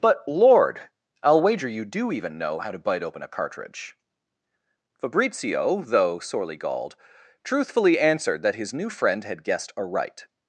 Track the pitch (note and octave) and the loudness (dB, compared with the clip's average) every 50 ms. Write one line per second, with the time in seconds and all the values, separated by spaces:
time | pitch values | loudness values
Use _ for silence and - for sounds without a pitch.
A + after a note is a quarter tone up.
0 | - A3 G3 - - C#3+ D3 F3 A3+ C4 B3+ F#3+ F#2 - - - - - _ _ | 4 4 2 2 -2 -6 2 6 8 8 10 8 6 4 0 -8 -16 -20 _ _
1 | _ _ _ _ - D3 D#3 D#3+ D#3+ G#3 A#3 F#3+ C3+ B2 A2 A2 A2 G#2 - G3 | _ _ _ _ 4 6 6 6 6 4 2 2 -2 -4 -4 -6 -6 -4 -4 -4
2 | B3 A#3 E3+ A2 F2 E2+ D#2 E2 D#2+ D2+ D#2 E2 F#2+ G#2+ F#2+ F2+ D#2+ G#2 F#2 F2 | -2 -2 -2 -4 -4 -6 -6 -4 -4 -4 -4 -4 -6 -8 -10 -4 _ -2 -2 0
3 | E2+ E2 - D2+ C#2+ - - - E2 D2 - - - - - - - - _ _ | -2 -6 -8 -10 -14 -10 -6 -6 -6 -4 -6 -12 -14 -14 -14 -14 -16 -16 _ _
4 | _ _ _ _ _ _ _ _ _ _ _ _ _ _ _ _ _ _ _ _ | _ _ _ _ _ _ _ _ _ _ _ _ _ _ _ _ _ _ _ _
5 | - B2+ B2+ F#3 B3+ C4 - - - A2+ D#2+ C#2 D2+ B2 F3 G#3 F3 A2 A#2 G#2 | -8 -6 -4 -6 -6 -6 -8 -8 -8 -6 -4 -4 -2 -2 -4 -4 -4 0 2 2
6 | F#2 F2 E2+ E2+ - - - A2 F#2+ E2 D#2+ D2 - D2 B1+ B1 B1 D2 - _ | 2 2 -2 -6 -10 -8 -6 -6 -6 -6 -8 -8 -6 -6 -6 -6 -8 -10 -14 _
7 | _ _ _ - - _ _ _ _ - B3+ C#4+ C#4 - - A#3+ G#3 F3+ E3 - | _ _ _ -20 -20 _ _ _ _ -4 -2 -2 -2 0 0 2 4 4 4 4
8 | D3+ D#3 D#3 D#3 - A2+ E2 D#2+ D#2 G#2 G2+ A2 G#2+ F#2+ B2 C#3+ G3 A3+ - - | 4 2 2 2 -2 -4 -4 0 -2 -2 -2 -2 -8 -8 -6 -8 -8 -8 -6 0
9 | B2 G2+ F#2 G#2+ G2 G2+ F#2+ E2 E2 G#2 F#2 E2+ - - _ - G2 F2+ F#2 F2+ | 0 0 0 0 -4 -8 -10 -8 _ -2 -2 -2 -4 -10 _ -8 -8 -4 -4 -4
10 | - - _ - - _ _ _ _ | -4 -4 _ -20 -20 _ _ _ _